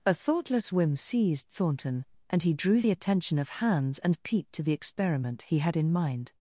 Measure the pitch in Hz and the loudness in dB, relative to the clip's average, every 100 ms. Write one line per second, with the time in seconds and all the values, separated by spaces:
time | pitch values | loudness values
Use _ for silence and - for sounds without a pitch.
0 | - 170 - 330 - 247 - 180 165 139 | 2 0 0 -2 0 -2 0 2 2 2
1 | - 240 202 147 - - 175 139 135 127 | 0 2 2 0 -4 -2 -2 0 -4 -6
2 | - - _ 180 170 151 185 226 226 185 | -8 -18 _ 0 0 0 2 2 2 0
3 | - 196 - 147 139 - 233 165 135 135 | 0 0 0 -2 -2 -2 0 0 0 0
4 | 185 170 - 214 - - 156 151 - - | 0 -2 -2 -4 -4 -4 -2 0 -2 -2
5 | 190 143 123 120 - 156 160 165 156 175 | -2 0 -2 -6 -2 0 2 2 2 0
6 | 160 123 123 _ _ | 0 -4 -8 _ _